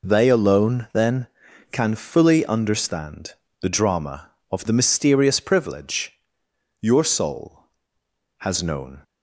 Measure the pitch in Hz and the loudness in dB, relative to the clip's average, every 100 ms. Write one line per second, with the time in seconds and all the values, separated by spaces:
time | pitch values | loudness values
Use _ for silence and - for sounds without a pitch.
0 | 92 104 123 120 101 98 110 123 113 110 | 2 4 4 4 4 4 2 -2 -4 -2
1 | 113 127 120 _ _ - _ - 113 110 | 0 -2 -8 _ _ -20 _ -4 -2 -4
2 | - 170 165 160 - 110 107 104 - 85 | -2 2 4 4 2 -2 0 -2 -4 -8
3 | 76 78 85 _ _ _ 90 90 104 87 | -10 -14 -20 _ _ _ -6 0 0 0
4 | 71 71 - _ _ 95 - 117 123 - | -6 -12 -18 _ _ -8 -2 0 0 0
5 | 143 139 139 131 - 190 110 71 69 - | 2 4 2 0 0 -2 -2 -12 -10 -8
6 | - _ _ _ _ _ _ _ 110 131 | -10 _ _ _ _ _ _ _ 2 2
7 | 156 - 78 65 - _ _ _ _ _ | 2 -2 -4 -6 -14 _ _ _ _ _
8 | _ _ _ _ 98 90 85 73 65 69 | _ _ _ _ -6 -4 -4 -6 -8 -18
9 | _ _ | _ _